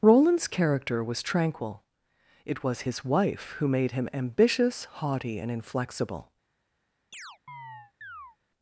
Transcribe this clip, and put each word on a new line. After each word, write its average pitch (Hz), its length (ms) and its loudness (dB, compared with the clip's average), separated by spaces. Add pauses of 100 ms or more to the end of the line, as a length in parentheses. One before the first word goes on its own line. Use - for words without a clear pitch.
Roland's 285 440 8
character 139 560 0
was 117 180 -4
tranquil; 147 640 -2 (600)
it - 200 -6
was 127 260 -2
his 123 160 -6
wife 147 540 0
who 147 100 0
made 131 240 2
him 123 220 -2
ambitious, 214 720 2
haughty, 127 560 -4
and 120 100 -4
inflexible. 117 800 -6 (2250)